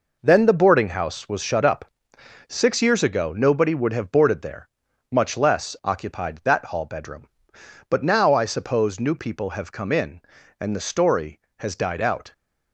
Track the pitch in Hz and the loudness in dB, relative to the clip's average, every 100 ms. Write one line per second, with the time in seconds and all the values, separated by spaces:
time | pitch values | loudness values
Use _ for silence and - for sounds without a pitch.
0 | _ _ 123 190 220 170 190 156 104 87 | _ _ 6 6 6 6 6 6 4 -4
1 | 82 - - 101 - 117 110 87 - _ | -6 -6 -8 -8 -2 2 2 0 -10 _
2 | _ _ - - _ - 247 - 233 233 | _ _ -20 -20 _ 0 0 2 0 2
3 | 131 95 80 92 135 147 160 156 120 117 | 0 -2 -4 0 2 2 0 0 -2 -2
4 | 101 147 147 90 78 69 - _ _ _ | 0 4 4 2 -6 -12 -20 _ _ _
5 | _ 127 110 117 147 92 - - 98 95 | _ -2 -2 0 0 0 -6 -8 -6 -6
6 | 104 - 85 78 131 139 - 85 78 80 | -8 -8 -10 -6 -2 -2 -2 -8 -6 -10
7 | 76 73 _ _ _ - - - _ 127 | -12 -18 _ _ _ -20 -20 -20 _ -2
8 | 147 220 180 139 113 131 - 120 107 92 | 0 2 2 2 0 -6 -4 0 0 -2
9 | 127 165 117 101 98 104 90 - 101 156 | -4 -4 -8 -6 -8 -8 -12 -10 -4 -4
10 | 82 85 _ - _ _ 101 101 - - | -4 -12 _ -20 _ _ -6 -6 -6 0
11 | 175 107 76 73 _ _ 110 90 95 85 | 0 0 -4 -16 _ _ -10 -4 -6 -2
12 | 113 80 - _ _ _ _ | -4 -4 -10 _ _ _ _